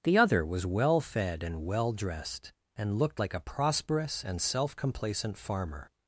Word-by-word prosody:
The 170 +5 +6
other 225 - +7
was 90 +4 -3
well 135 - +4
fed 95 - -3
and 85 -2 -5
well 115 +7 0
dressed, 95 -8 -6 0.2
and 105 0 -2
looked 150 -4 +1
like 105 -4 -1
a 90 - -4
prosperous 155 - 0
and 90 -2 -4
self 140 +7 +1
complacent 110 -5 -3
farmer. 85 -8 -6
105 Hz, 170 wpm, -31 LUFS, 90-140 Hz, 0.2 s, other